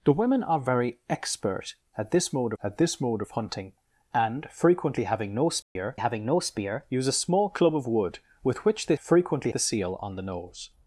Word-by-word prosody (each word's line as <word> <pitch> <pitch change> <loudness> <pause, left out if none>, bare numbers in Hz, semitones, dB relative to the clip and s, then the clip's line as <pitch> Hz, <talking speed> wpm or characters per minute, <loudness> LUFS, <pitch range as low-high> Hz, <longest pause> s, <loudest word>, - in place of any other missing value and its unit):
The 145 - +7
women 245 - +3
are 160 -1 +2
very 120 -2 0
expert - - -3 0.2
at 110 0 -5
this 175 -1 +2
mode 125 -5 -1
at 100 0 -5
this 165 -2 +2
mode 115 -5 -1
of 105 - -7
hunting, 100 -4 -6 0.4
and 120 +7 0
frequently 155 -8 +3
having 110 -3 -2
no 150 +9 +3
spear 120 - -4
having 115 -3 -2
no 160 +9 +3
spear, 105 - -4
use 130 +1 0
a 135 0 +3
small 195 +3 +3
club 170 -5 +3
of 135 -5 -2
wood 115 -1 0 0.2
with 130 +9 -1
which 215 0 +2
they 165 -4 +4
frequently 155 -8 +3
the - - -3
seal 95 -4 0
on 100 -2 -8
the 95 - -7
nose. 90 -2 -9
125 Hz, 200 wpm, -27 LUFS, 110-165 Hz, 0.4 s, The